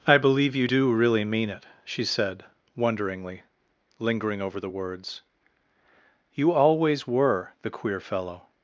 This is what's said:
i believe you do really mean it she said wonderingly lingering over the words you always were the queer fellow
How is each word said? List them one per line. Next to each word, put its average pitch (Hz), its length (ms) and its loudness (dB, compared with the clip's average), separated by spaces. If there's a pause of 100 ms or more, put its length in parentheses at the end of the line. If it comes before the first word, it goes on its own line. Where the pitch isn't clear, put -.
i 143 100 8
believe 135 380 2
you 127 120 2
do 131 300 2
really 113 320 2
mean 110 240 -2
it 95 160 -10 (200)
she - 200 -6
said 95 400 -2 (320)
wonderingly 95 680 -4 (560)
lingering 107 440 -2
over 98 180 -4
the 98 80 -6
words 92 560 -10 (1120)
you 151 180 2
always 156 540 4
were 120 440 2 (120)
the 110 80 -6
queer 98 300 -4
fellow 92 480 -8 (160)